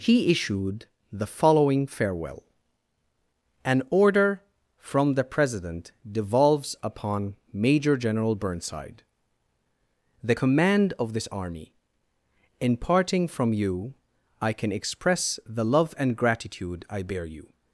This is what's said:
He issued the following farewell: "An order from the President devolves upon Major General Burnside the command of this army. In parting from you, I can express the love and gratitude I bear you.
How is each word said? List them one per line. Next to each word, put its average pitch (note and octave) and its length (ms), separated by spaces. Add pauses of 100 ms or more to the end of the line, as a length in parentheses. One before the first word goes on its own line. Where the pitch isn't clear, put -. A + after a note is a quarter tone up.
He A3+ 300
issued G2 560 (240)
the G#2 160
following C#3+ 600
farewell: F2+ 600 (1200)
"An C3 240
order G3+ 540 (340)
from C#3 380
the C3 100
President F2+ 680 (180)
devolves B2+ 720
upon G2+ 540 (160)
Major C#3 460
General A2+ 400
Burnside F2 680 (1200)
the A2+ 140
command F3 680
of A2+ 140
this A2 160
army. F2 480 (840)
In B2 180
parting F3+ 520
from A#2 240
you, G2+ 420 (460)
I A2 120
can G#2+ 200
express - 760
the A2+ 180
love D3+ 320
and B2+ 200
gratitude G2+ 720
I G2+ 140
bear F#2 220
you. D#2 300 (180)